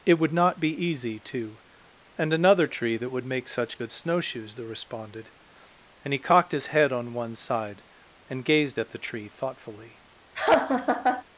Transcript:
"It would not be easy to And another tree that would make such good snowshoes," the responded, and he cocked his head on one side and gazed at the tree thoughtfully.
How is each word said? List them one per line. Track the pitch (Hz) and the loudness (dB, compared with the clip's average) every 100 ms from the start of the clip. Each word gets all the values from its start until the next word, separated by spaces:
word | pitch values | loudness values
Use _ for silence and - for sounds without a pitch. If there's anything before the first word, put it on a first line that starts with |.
"It | - 165 | 4 4
would | 160 | 4
not | 170 180 - | 4 2 2
be | 156 | -2
easy | 156 175 147 120 107 | 0 -2 -2 -4 -6
to | - 127 110 110 - - - - - - | -6 -6 -6 -10 -20 -20 -20 -20 -14 -4
And | 156 | 0
another | 160 180 190 | 4 6 6
tree | 147 - 120 113 | 4 0 -2 -2
that | 127 | -2
would | 127 | -6
make | 123 131 123 | -4 -6 -4
such | - 117 | -4 -4
good | - 117 | -6 -8
snowshoes," | - 165 170 165 120 107 | -6 -2 -2 -2 -6 -10
the | 113 113 | -12 -8
responded, | 110 - 113 107 110 110 - - - - - - - | -8 -8 -10 -10 -14 -16 -20 -20 -20 -20 -20 -20 -12
and | 139 | -4
he | 135 | -4
cocked | - 180 165 | 6 4 6
his | 147 - | -4 2
head | 151 143 | 4 4
on | 123 120 | 2 -4
one | 120 117 | -6 -6
side | 113 - 120 107 101 - - - - - | -6 -2 -2 -2 -10 -20 -20 -20 -20 -10
and | 131 | -6
gazed | 127 156 143 117 | 2 4 4 -2
at | 113 | -6
the | 113 | -8
tree | - 117 104 | -8 -10 -10
thoughtfully. | - 131 131 - 107 113 - - - - - - 320 - 254 - 233 254 254 - | -6 -6 -6 -14 -14 -18 -20 -20 -20 -16 -4 4 4 4 -2 0 0 0 -2 -8